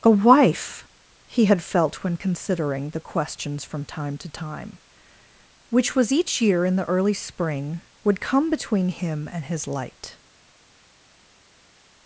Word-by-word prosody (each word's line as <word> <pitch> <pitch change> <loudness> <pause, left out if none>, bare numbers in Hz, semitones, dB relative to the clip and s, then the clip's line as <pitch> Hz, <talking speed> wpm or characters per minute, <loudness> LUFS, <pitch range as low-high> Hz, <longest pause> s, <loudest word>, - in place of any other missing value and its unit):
A 230 - +8
wife, 235 +6 +6 0.4
he 235 -3 +3
had 200 -3 +5
felt 165 0 0
when 175 -2 -1
considering 165 -6 -3
the 160 - -6
questions 150 -3 -5
from 150 -2 -8
time 145 0 -7
to 175 - -11
time, 155 0 -11 0.9
which 250 +2 +2
was 255 -1 +3
each 330 -4 +2
year 185 -5 +4
in 185 +1 +2
the 190 - -1
early 185 +4 +2
spring, 160 -4 -5 0.2
would 205 -2 +2
come 275 +5 +2
between 215 - 0
him 160 -4 -4
and 170 -2 -6
his 155 +2 -5
light. 135 -3 -8
175 Hz, 140 wpm, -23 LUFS, 150-205 Hz, 0.9 s, A